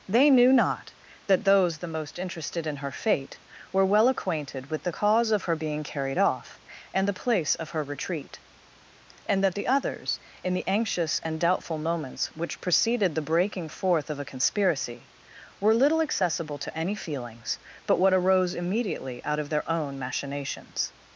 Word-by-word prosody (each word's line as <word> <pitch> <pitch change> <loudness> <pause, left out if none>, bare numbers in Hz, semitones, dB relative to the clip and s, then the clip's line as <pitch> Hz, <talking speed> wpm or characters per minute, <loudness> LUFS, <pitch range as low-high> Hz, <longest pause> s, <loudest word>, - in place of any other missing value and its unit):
They 250 +9 +6
knew 255 -1 +7
not, 260 -2 +2 0.3
that 195 +1 +4
those 195 -5 +4
the 175 - -6
most 155 -2 -6
interested 170 -2 -4
in 150 -2 -3
her 140 0 -4
fate 140 -2 -1 0.3
were 190 0 +3
well 210 +5 +5
acquainted 150 - -3
with 155 - -3
the 175 - -2
cause 220 +4 +2
of 210 -3 +1
her 165 -2 +1
being 155 -1 -3
carried 135 -2 -3
off, - - 0 0.3
and 190 +1 +2
the 200 - -2
place 205 -11 +2
of 160 -2 -7
her 155 -2 -2
retreat; 145 +2 -6 0.9
and 195 0 +1
that 190 -1 +2
the 200 - -4
others, 270 +2 0 0.2
in 185 - 0
the 180 - -2
anxious 190 -5 +1
and 160 -1 -4
doubtful 170 -2 +1
moments 160 -3 -2
which 170 +1 -5
preceded 195 0 +3
the 160 - -1
breaking 170 +2 0
forth 170 -3 0
of 145 -1 -4
a 140 - -6
conspiracy, 135 - 0 0.5
were 210 +2 +5
little 290 +8 +4
accessible 165 - -1
to 160 - -6
any 175 +6 -1
feelings 120 - -5 0.3
but - - +3
what 190 +1 +5
arose 185 -1 +3
immediately 175 - -3
out 150 0 -1
of 150 -1 -3
their 150 0 -1
own 150 -4 -2
machinations. 140 +2 -4
170 Hz, 175 wpm, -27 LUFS, 150-195 Hz, 0.9 s, knew